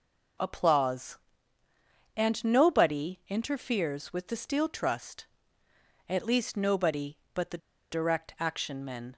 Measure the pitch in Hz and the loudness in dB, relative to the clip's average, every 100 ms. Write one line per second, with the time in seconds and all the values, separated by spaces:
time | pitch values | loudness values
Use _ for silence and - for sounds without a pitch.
0 | _ _ _ _ 185 - 170 147 131 127 | _ _ _ _ -8 2 4 6 4 -2
1 | - - _ _ _ _ _ _ _ _ | -10 -18 _ _ _ _ _ _ _ _
2 | _ - 220 220 226 240 330 247 165 147 | _ -2 0 0 2 6 6 6 4 2
3 | 156 185 _ 208 226 285 - 226 156 143 | -6 -8 _ -6 -4 -6 -2 -2 0 -4
4 | - 180 - 226 - 277 311 - 143 120 | -6 -8 -6 -8 -2 -2 -2 -2 -2 -2
5 | - - - _ _ _ _ _ _ _ | -8 -18 -20 _ _ _ _ _ _ _
6 | - 180 208 247 - 208 196 196 180 147 | -4 -4 2 0 0 -2 0 2 0 0
7 | 143 - _ - 175 170 _ _ _ 165 | -8 -10 _ -6 -6 -8 _ _ _ -2
8 | 165 160 - - 165 - - 135 135 123 | 0 -2 -4 -6 -4 -4 -8 -8 -8 -8
9 | 120 | -10